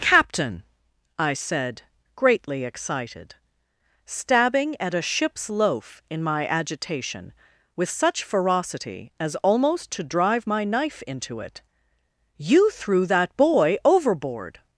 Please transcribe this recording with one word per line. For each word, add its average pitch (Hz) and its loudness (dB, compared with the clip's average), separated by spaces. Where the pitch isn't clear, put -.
"Captain," 135 2
I 151 0
said, 131 -4
greatly 147 2
excited, 123 -8
stabbing 269 0
at 180 -4
a 175 0
ship's - -4
loaf 208 -2
in 160 -4
my 151 -2
agitation 147 -6
with 175 -2
such - 0
ferocity 180 -2
as 156 -4
almost 269 2
to - -6
drive 185 0
my 214 -2
knife 247 -4
into 123 -10
it, - -14
"You 311 4
threw 185 0
that 180 2
boy 240 4
overboard!" 147 2